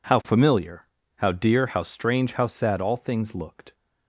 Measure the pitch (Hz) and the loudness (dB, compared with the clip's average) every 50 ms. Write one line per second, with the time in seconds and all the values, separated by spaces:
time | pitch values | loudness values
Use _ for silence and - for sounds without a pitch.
0 | _ - 127 117 - - 113 113 135 156 131 98 80 85 87 - _ _ _ _ | _ 2 2 2 4 2 4 4 6 4 4 2 -2 -6 -14 -16 _ _ _ _
1 | _ _ _ _ - 98 90 87 110 110 113 127 131 123 - - 85 - - - | _ _ _ _ -2 0 0 2 2 2 2 2 2 0 -2 -4 -4 -4 -10 -4
2 | - 113 123 127 131 120 - - 127 113 - - 123 110 101 92 95 101 123 - | -2 -2 0 0 -2 -2 -2 -2 -4 -4 -2 -2 -2 -2 0 -2 -2 -4 -4 -4
3 | _ - 123 110 110 104 - 92 80 80 _ - - - _ _ _ _ _ _ | _ -6 -4 -4 -4 -6 -6 -10 -10 -10 _ -20 -20 -20 _ _ _ _ _ _
4 | _ | _